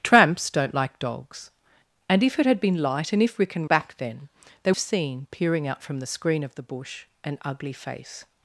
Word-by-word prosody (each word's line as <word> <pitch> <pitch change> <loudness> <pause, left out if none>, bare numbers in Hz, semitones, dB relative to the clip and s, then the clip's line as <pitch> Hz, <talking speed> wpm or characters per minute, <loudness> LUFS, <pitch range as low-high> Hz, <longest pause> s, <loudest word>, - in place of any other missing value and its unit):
Tramps 205 -8 +8
don't 140 -4 -1
like 135 -2 -1
dogs." - - -8 0.6
And 190 +4 +5
if 265 +4 +2
it 305 - +5
had 255 -5 +4
been 190 -5 +1
light, 145 +5 -1
and 210 - +4
if 230 -1 +2
Rick 195 0 +1
and 165 -3 -3
Back 155 -1 +2
then, 130 +3 -9 0.4
they 190 - +4
have 185 - +3
seen, 140 - -2
peering 165 -5 -1
out 130 - -6
from 140 -4 -7
the 130 - -8
screen 160 +2 -1
of 130 - -11
the 145 - -12
bush, 130 +1 -11 0.2
an 145 -1 -6
ugly 140 -1 -7
face. - - -12
155 Hz, 215 wpm, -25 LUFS, 135-190 Hz, 0.6 s, Tramps